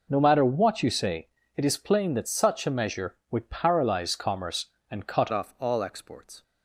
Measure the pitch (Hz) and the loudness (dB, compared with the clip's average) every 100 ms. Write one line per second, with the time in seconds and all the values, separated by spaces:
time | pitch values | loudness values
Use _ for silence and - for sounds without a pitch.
0 | _ 139 147 147 131 139 220 - 131 - | _ 2 6 6 4 4 2 2 -2 0
1 | 101 82 - _ _ - 143 - - 208 | -2 -4 -8 _ _ -2 -2 -2 0 0
2 | 190 123 - - 220 - 156 127 107 - | 2 -2 -4 2 2 2 -4 -2 -2 -2
3 | 92 _ _ 117 - - 165 175 120 92 | -6 _ _ -6 -6 -2 2 2 2 0
4 | 90 - - 95 87 - - _ _ 107 | -4 -4 -4 -4 -6 -8 -10 _ _ -12
5 | - - 127 107 - _ 123 120 95 - | -4 -2 0 -2 -6 _ -4 -2 -4 -10
6 | - 73 _ - _ _ | -18 -20 _ -20 _ _